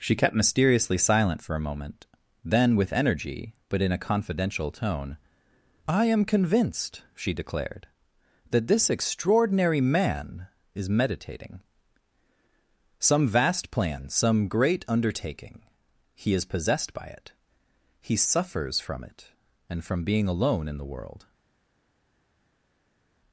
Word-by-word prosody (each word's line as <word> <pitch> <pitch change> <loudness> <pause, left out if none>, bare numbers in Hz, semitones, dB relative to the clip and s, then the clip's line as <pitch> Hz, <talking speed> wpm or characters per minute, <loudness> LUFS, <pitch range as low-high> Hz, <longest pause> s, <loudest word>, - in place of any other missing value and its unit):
She - - +1
kept - - +2
mysteriously 115 -1 +4
silent 105 -3 +3
for 80 - -6
a 75 -1 -4
moment. 75 0 -10 0.4
Then 120 +1 +4
with 100 -2 +1
energy, 115 -1 -2 0.2
but 100 0 -1
in 95 - +1
a 90 - -2
confidential 95 -6 -3
tone 80 -9 -6 0.7
"I 195 +8 +2
am 225 -2 +3
convinced;" 210 +1 0
she - - -4
declared, - - -7 0.6
"that 120 -1 +1
this 220 - +4
extraordinary 195 -6 +2
man 130 - -1 0.3
is 100 -1 -7
meditating 120 +6 -3 1.4
some 145 -1 +4
vast 130 - +2
plan, 70 -6 -4
some 110 -3 +2
great 130 - +1
undertaking; 115 -3 -4 0.5
he 105 - -2
is 95 0 -2
possessed 85 -4 -1
by - - -11
it - - -18 0.7
he 115 - -2
suffers 110 - +1
from 60 - -9
it - - -21 0.4
and 85 0 -7
from 85 -1 -4
being 105 +2 0
alone 85 -3 0
in 75 -1 -8
the 70 0 -11
world." - - -14
110 Hz, 125 wpm, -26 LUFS, 90-140 Hz, 1.4 s, mysteriously